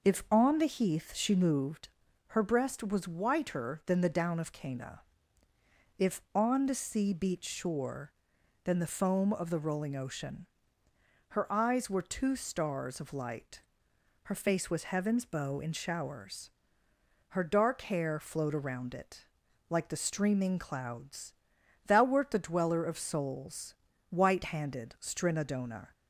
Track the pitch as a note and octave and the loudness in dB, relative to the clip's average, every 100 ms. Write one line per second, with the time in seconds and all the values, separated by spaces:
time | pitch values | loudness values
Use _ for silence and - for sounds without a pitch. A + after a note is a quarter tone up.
0 | G3 F#3 - G#3+ C4 D#4 D#4 - G#3+ D#3+ | 4 2 4 6 6 4 0 2 0 0
1 | - - - F#3+ F3 C#3+ C3+ D#3 - _ | -4 -6 2 4 6 4 0 -6 -16 _
2 | _ _ _ A3 G3+ A#3+ C4 - G#3+ G3+ | _ _ _ -2 2 2 0 -4 -2 -2
3 | F3 E3 G#3+ D#4 C4 C#3+ A#2 D#3 - F3+ | -2 -4 0 0 0 -4 -6 -6 0 2
4 | F3 E3+ E3+ E3 E3 - C#3 B2 - - | 4 2 0 -2 -6 -8 -8 -8 -8 -14
5 | _ _ _ _ _ _ _ _ _ - | _ _ _ _ _ _ _ _ _ 0
6 | F#3+ - _ G3 A3+ C4+ C4+ C4 - G#3+ | 0 0 _ 2 4 4 2 0 -2 0
7 | G3+ E3+ G3 F3+ - - F3+ D3+ B2 C3 | 0 2 0 0 -4 -6 -2 -2 -2 -6
8 | C#3+ _ _ _ _ _ - F3+ E3+ - | -12 _ _ _ _ _ 0 0 0 0
9 | F#3 F#3+ G3+ A3 E3+ E3+ D#3 D3+ D3 C#3 | 2 4 2 0 0 0 0 -2 -2 -4
10 | C3 - C#3 - F3+ _ _ _ _ _ | -6 -8 -10 -10 -16 _ _ _ _ _
11 | _ _ _ G#3+ - G3+ A#3 B3+ - F#3+ | _ _ _ -4 -2 0 2 0 0 -4
12 | - - C4+ C4+ - - D#3 C3+ C3 - | -4 -2 -2 -2 -4 -4 -2 -2 -6 -8
13 | C#3+ C#3 A#2+ A2+ _ - _ _ _ _ | -10 -6 -6 -8 _ -20 _ _ _ _
14 | _ _ - G3 - F#3+ - E3 - F#3 | _ _ -10 -2 0 0 0 -4 -2 -2
15 | F#3+ A#3+ - D#3 C#3 C#3 D#3 D#3 - E3+ | 2 0 0 -4 -2 -2 -4 -4 -4 -4
16 | C3+ C3+ F#2+ - - _ _ _ _ _ | -4 -8 -12 -14 -16 _ _ _ _ _
17 | _ _ _ F#3+ E3 G#3 A3+ C4 - F3 | _ _ _ -2 2 4 4 0 -4 -2
18 | D#3+ D3+ - D#3+ D3+ D3 C#3 B2+ B2 C3 | 0 -2 -4 -2 -2 -2 -4 -6 -8 -10
19 | - - _ _ _ _ _ E3 D#3+ D#3 | -14 -20 _ _ _ _ _ -2 -2 -6
20 | - - G#3 G3+ F#3+ F3+ - C3+ B2 A#2+ | -4 2 4 4 2 -2 -4 -6 -6 -8
21 | C#3 - - _ _ _ _ _ - G#3 | -12 -16 -16 _ _ _ _ _ 6 6
22 | B3+ C#4 C#4 G3+ D#3+ E3+ E3 E3 E3+ D#3+ | 8 4 2 -2 0 2 4 2 0 -4
23 | - D#3 C#3 C3+ C3+ - - _ _ _ | -4 -2 -2 -6 -10 -12 -14 _ _ _
24 | _ F3 F#3+ F#3 - D#3 D3 C3 A#2 - | _ 4 4 4 -2 -4 -4 -6 -10 -12
25 | - - F3 D#3+ C#3+ C3 B2 G#2+ - _ | -10 0 0 0 -2 -4 -6 -8 -12 _